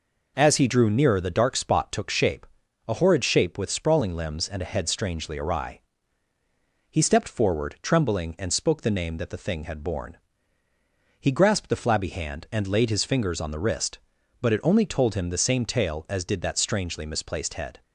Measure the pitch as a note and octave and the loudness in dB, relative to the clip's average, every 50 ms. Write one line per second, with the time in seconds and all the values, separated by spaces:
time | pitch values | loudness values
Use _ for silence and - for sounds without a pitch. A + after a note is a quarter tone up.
0 | _ _ _ _ _ _ _ C3 C#3+ D3+ C#3+ - C#3 A2+ - B2 A#2+ G#2+ G#2 B2 | _ _ _ _ _ _ _ 4 4 6 6 4 2 4 4 4 4 4 4 4
1 | D3+ C3+ G#2 F#2 F2 F#2 E2 A2 A2+ C3 - - - - G#2 E2+ - _ - - | 4 4 4 2 0 0 2 2 2 2 0 -4 0 2 2 2 2 _ -6 -8
2 | G2+ - - - - G#2 D2+ - - - _ _ _ _ _ _ _ - A2 - | -6 -4 0 0 0 0 0 -4 -14 -20 _ _ _ _ _ _ _ -8 -2 2
3 | E3 F#3+ F3+ C#3 - - - D3 G2+ E2+ _ - F#2+ - - - - D3+ D#3+ D#3 | 4 4 4 4 2 2 2 2 2 2 _ -6 -6 -4 -4 -4 0 2 2 2
4 | A#2+ F#2+ E2+ E2 E2 D#2 D2+ D#2 - - G2+ F#2 F2+ - - G2+ E2+ - - - | 2 0 -2 -4 -4 -4 -4 -6 -6 -6 -6 -8 -8 -4 -4 -4 -2 -2 -4 -2
5 | A2 F#2 E2+ D#2+ - - D#2 C#2+ C#2+ E2 F2 D2+ C2 A#1+ - _ _ _ _ _ | -2 -4 -4 -6 -6 -8 -6 -4 -2 -2 -2 -2 -4 -8 -12 _ _ _ _ _
6 | _ _ _ _ _ _ _ _ _ _ _ _ _ _ _ _ _ _ _ D#3 | _ _ _ _ _ _ _ _ _ _ _ _ _ _ _ _ _ _ _ 0
7 | D3+ - - - - - - - A#2 F#2+ E2+ D2+ C#2+ D2 - _ - - E3 E3 | 2 4 4 2 2 0 -2 0 2 2 2 0 -4 -6 -8 _ -2 0 2 2
8 | D3+ A#2 G#2 F#2+ E2 E2 - - G2 F2 - - _ E3 D#3 D3+ - A#2 G#2 F#2 | 2 2 0 -2 -4 -6 -8 -8 -6 -4 -4 -2 _ 0 -2 0 0 -2 0 0
9 | E2+ E2 E2 E2 F2+ - - - - - F#2 D#2 D2 - D#2+ D2+ D2 F2 D#2+ C#2 | -2 -4 -4 -6 -8 -8 -10 -8 -6 -6 -6 -6 -6 -8 -10 -6 -4 -4 -4 -4
10 | A#1+ - D#2+ _ _ _ _ _ _ _ _ _ _ _ _ _ _ _ _ _ | -8 -10 -16 _ _ _ _ _ _ _ _ _ _ _ _ _ _ _ _ _
11 | _ _ _ _ - C#3 C3 C#3+ F#3 G#3 G#3+ - - _ - - - A#2+ A2 G#2 | _ _ _ _ -2 -2 4 4 4 4 4 0 -2 _ -6 -2 0 0 0 2
12 | F#2+ E2+ - F#2+ E2 D2 C#2+ D#2+ - _ - A2 G2+ F#2+ G2 G#2+ A#2+ A2 A2 G2 | 0 -4 -6 -6 -6 -6 -8 -10 -10 _ -4 -4 -2 0 2 2 2 2 0 -2
13 | - - C3+ C3 G#2+ F2+ E2 - F2 D2+ D2+ D#2 F2+ A2+ F2+ - - - - - | 0 -2 -2 0 0 -2 -2 -4 -4 -6 -4 -2 -2 -2 -2 -2 -4 -8 -8 -12
14 | _ _ _ _ _ _ _ _ - A#2 A2 G#2 - D#3 G3 A3+ G#3+ - - - | _ _ _ _ _ _ _ _ 0 0 0 2 4 4 4 4 2 2 2 2
15 | C3 A2+ - G#2 F2 F2 F2 E2+ - - B2+ B2+ A#2 - - B2+ G#2 E2 D2+ D#2 | 2 2 2 0 -2 -2 -2 -2 0 0 0 0 0 -2 0 0 0 0 -2 -6
16 | - - G2+ F#2 F2 - G#2+ F2 - E2+ - - - - A2+ G2+ F#2 E2+ - - | -6 -6 -6 -6 -2 -4 -4 -2 -2 -4 -2 -2 -2 -2 -2 -4 -2 -4 -6 -8
17 | D#2 D#2 D#2 D#2 - - - D#2+ - - - - D#2 B1 - - _ _ | -8 -6 -8 -8 -6 -6 -6 -6 -6 -6 -6 -8 -10 -10 -10 -18 _ _